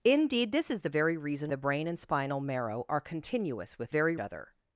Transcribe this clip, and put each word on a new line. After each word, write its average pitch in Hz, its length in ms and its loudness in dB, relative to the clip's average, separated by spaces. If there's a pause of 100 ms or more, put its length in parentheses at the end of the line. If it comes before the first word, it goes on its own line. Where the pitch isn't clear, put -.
Indeed 254 480 4
this 294 200 2
is 214 100 -2
the 160 80 -2
very 156 260 4
reason 147 380 -2
the 147 80 0
brain 139 300 0
and 170 120 -2
spinal 139 420 0
marrow 123 460 -2
are 147 140 0
continuous 160 760 -4
with 117 160 -6
very 160 300 2
other. 92 380 -8 (180)